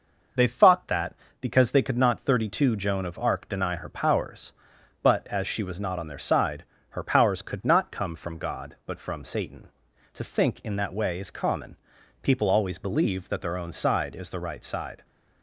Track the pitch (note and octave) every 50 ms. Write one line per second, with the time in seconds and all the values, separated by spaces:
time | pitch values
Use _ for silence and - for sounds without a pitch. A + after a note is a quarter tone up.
0 | _ _ _ _ _ _ _ B2+ B2 A#2 - - G#3 F#3 F3 - _ - F#2 F2
1 | E2+ E2+ - _ - _ _ _ - A#2 - C3+ B2+ - - C#3 A#2 - A#2+ A#2+
2 | C3 B2 A2+ - _ - C3 A#2 A2+ G#2 - - D3 B2+ A2+ G2+ F#2+ G#2 G2 F#2+
3 | F#2+ F2 E2+ - A#2+ A#2+ G2+ F2+ - _ G2+ F#2+ F#2+ F2+ F2+ E2 - F2 - -
4 | - D#3 C3+ F2+ B1+ - - - - - _ _ _ _ _ - - _ _ _
5 | - C#3 A2 - _ - G#2 G2 F#2+ - - - G2+ F2+ F2 F2 G2+ F#2 F#2 F2
6 | E2 D#2 D2 - - - D#3+ C#3+ G#2+ D#2 D2+ D2 - _ _ _ _ _ - F2+
7 | E2+ - - C3+ A#2+ G#2+ F#2+ - - - - F#2+ - B2 E3 F#3 F#3 _ - -
8 | G#2 F2 E2+ - - E2+ E2 D2+ E2+ D#2+ C#2+ C2 C#2 C#2+ - _ _ - F2+ -
9 | - - E2+ D2+ C#2+ - - A2 F#2 C#2 C2+ C2+ - - _ _ _ _ _ _
10 | _ _ _ - A#2 - - - C#3+ B2+ - - - A#2 G2+ G2+ G2+ D#2+ E2+ G#2
11 | G#2+ F#2 F2 F#2 G2 - _ - - E3+ G#2 D#2 B1+ - - _ _ _ _ -
12 | - _ _ _ - - C3 - G#2+ F#2+ F#2+ A2 G2+ F#2 F2+ - - G2 G2+ D3
13 | E3 A#2 F#2 F#2+ F2+ - G2+ F#2 - F2 F2 F2+ F2 E2+ E2 - - C#3 A#2 F2+
14 | D2+ C#2 C2 D#2+ F2+ - - F2+ E2+ E2 D2+ C#2 - - - F2+ D#2 C2+ G#1 -
15 | _ _ _ _ _ _ _ _